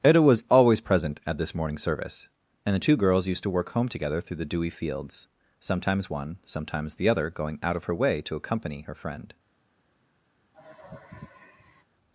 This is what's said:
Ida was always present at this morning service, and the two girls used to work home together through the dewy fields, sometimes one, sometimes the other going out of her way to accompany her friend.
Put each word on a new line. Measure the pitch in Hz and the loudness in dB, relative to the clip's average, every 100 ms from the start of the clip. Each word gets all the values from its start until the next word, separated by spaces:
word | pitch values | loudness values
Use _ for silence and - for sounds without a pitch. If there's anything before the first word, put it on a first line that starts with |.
Ida | 139 160 | 6 8
was | 147 117 _ | 8 6 _
always | 131 120 110 | 6 6 4
present | - 95 78 73 - | 4 2 2 -6 -6
at | 76 | -4
this | 80 | -4
morning | 85 78 76 | -2 -4 -4
service, | 85 76 73 - - _ _ _ | -4 -4 -6 -12 -16 _ _ _
and | - | -2
the | 95 | 0
two | - 147 | 2 4
girls | 98 92 92 | 4 4 0
used | 90 | -4
to | 104 | -2
work | 90 87 | -2 -2
home | 120 123 | -2 -2
together | - 76 78 | -4 -4 -4
through | - 80 | -6 -8
the | |
dewy | 78 87 85 | -4 -2 -2
fields, | - 80 69 71 - - _ _ _ | -4 -6 -6 -8 -14 -18 _ _ _
sometimes | - 92 98 98 92 | -4 -2 0 -2 -2
one, | 73 73 90 | -8 -8 -12
sometimes | - 80 78 76 78 | -10 -8 -6 -6 -6
the | - 98 | -2 0
other | 117 76 | 0 -2
going | - 78 78 | -4 -6 -4
out | 87 | -4
of | 87 | -4
her | - | -4
way | 87 135 80 | -2 -2 -2
to | - | -6
accompany | 76 - 113 82 71 76 | -10 -6 -6 -6 -10 -12
her | 76 | -12
friend. | 82 73 - - _ _ _ _ _ _ _ _ _ _ _ _ 622 622 - 554 - 988 1017 1017 988 1017 _ _ _ _ _ | -10 -12 -16 -20 _ _ _ _ _ _ _ _ _ _ _ _ -20 -20 -20 -20 -20 -20 -20 -20 -20 _ _ _ _ _ _